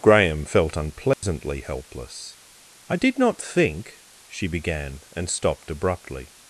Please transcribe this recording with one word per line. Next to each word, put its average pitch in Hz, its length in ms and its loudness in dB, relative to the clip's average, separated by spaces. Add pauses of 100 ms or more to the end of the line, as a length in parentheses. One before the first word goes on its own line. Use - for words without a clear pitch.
Graham 90 440 6
felt 82 340 2
unpleasantly 76 840 -2
helpless. - 760 -10 (500)
"I 180 80 -2
did 254 240 2
not 240 220 2
think," - 640 -2 (240)
she - 180 -6
began 76 560 -4 (120)
and 87 160 -6
stopped - 400 -2
abruptly. 76 640 -4 (180)